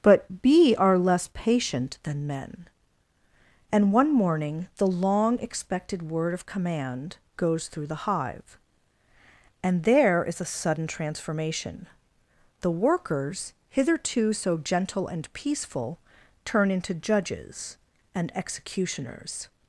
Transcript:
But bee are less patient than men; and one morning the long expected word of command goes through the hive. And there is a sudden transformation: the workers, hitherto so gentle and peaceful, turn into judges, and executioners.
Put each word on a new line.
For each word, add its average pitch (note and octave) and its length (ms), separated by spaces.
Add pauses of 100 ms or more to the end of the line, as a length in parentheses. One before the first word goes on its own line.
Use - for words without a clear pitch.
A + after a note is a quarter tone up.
But F#3 400
bee D4 340
are F#3+ 220
less F3+ 360
patient F#3+ 680
than D3 220
men; C#3+ 420 (1040)
and G3+ 220
one C#4 180
morning E3 560 (100)
the G3 100
long G3 520
expected - 720
word E3 240
of F3+ 140
command D3+ 720 (180)
goes E3 320
through D3 200
the D#3 180
hive. D#3 520 (1040)
And F3+ 220
there A3 400
is - 160
a E3+ 60
sudden D#3 420
transformation: D#3 1000 (760)
the F3 80
workers, E3+ 840 (180)
hitherto C4 600
so F#3 240
gentle F3+ 520
and D#3+ 260
peaceful, D#3 640 (460)
turn G3 260
into F#3 220
judges, - 840 (380)
and E3+ 200
executioners. - 1160 (180)